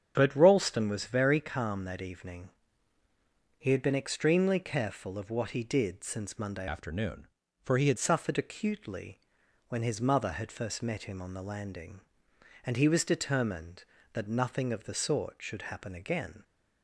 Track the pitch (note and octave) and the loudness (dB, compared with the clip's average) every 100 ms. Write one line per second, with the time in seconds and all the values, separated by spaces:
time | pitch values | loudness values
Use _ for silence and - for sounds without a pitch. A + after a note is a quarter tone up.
0 | _ - C#3 C3+ F3+ G3+ - A#2 G#2+ G2+ | _ 4 4 10 10 10 4 0 0 -2
1 | - B2+ C3+ D3+ - C3+ A2+ G2 F#2 F#2 | -2 2 4 2 0 -4 -2 -2 -6 -6
2 | F#2 F2 F#2 F2 F2+ _ _ _ _ _ | -8 -10 -12 -12 -16 _ _ _ _ _
3 | _ _ _ _ _ _ C3 C3 C#3 C3+ | _ _ _ _ _ _ 0 2 2 0
4 | - - D#3 F3 F#3+ F#3+ F#3 D3+ G#2+ - | -2 0 4 4 4 2 0 -2 -2 -6
5 | G2+ F#2+ F#2+ A#2 A2+ C3 A2+ C#3+ G2+ F#2 | -8 -8 -4 -4 -2 -4 0 2 2 -4
6 | - A#2 G2+ - G#2 G2 F#2+ D2+ - E2 | -8 -8 -8 -6 -6 -4 -6 -8 -6 -4
7 | G#2+ - - _ _ _ - B2+ C#3+ B2+ | -4 -6 -16 _ _ _ 0 4 4 2
8 | - E3 - D3 - - G#3+ G#3 - F#2 | 2 0 2 -2 -4 -4 -2 -2 -8 -10
9 | F#2+ - _ _ _ _ _ A#2+ A#2 G2+ | -10 -16 _ _ _ _ _ -2 0 0
10 | B2 C#3 G2 E2 A#2 - A2+ - A#2 G#2+ | 2 2 2 -4 -8 -6 -6 -4 -4 -4
11 | - F#2+ F2+ F#2 F#2+ G#2 G2+ F2+ E2 F#2+ | -6 -8 -8 -8 -8 -6 -8 -8 -12 -16
12 | _ _ _ _ - - - A#2+ D3+ D#3+ | _ _ _ _ -20 -10 -4 2 4 4
13 | - E3 - C3+ A2+ E2+ F2 F2+ - _ | 2 -2 2 0 0 -2 -10 -16 -20 _
14 | _ - G#2 A#2 B2+ - B2+ G#2+ - - | _ -8 -2 -2 0 -2 -2 -4 -6 -6
15 | - C#3 F2 - - G#2 - F#2 G2+ F2+ | 0 0 -2 -10 -12 -10 -8 -10 -10 -12
16 | F2+ E3+ F#2 D#2+ _ _ _ _ | -4 -4 -4 -14 _ _ _ _